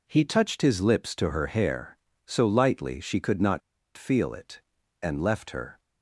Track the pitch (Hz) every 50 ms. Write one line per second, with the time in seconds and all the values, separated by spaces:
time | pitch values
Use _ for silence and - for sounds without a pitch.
0 | _ _ - 151 151 - - 226 220 - - - - 143 107 90 92 110 113 -
1 | - - - - 98 82 73 80 73 71 - 110 104 78 65 62 62 - - _
2 | _ _ _ _ _ - - - 120 107 101 120 131 135 95 - 71 65 64 67
3 | - - - 95 - - 104 90 101 101 92 71 _ _ _ _ _ _ _ -
4 | - - 135 120 87 64 57 - - _ - - _ _ _ _ _ _ _ _
5 | - 85 73 71 82 104 110 - - - - 65 60 64 - _ _ _ _ _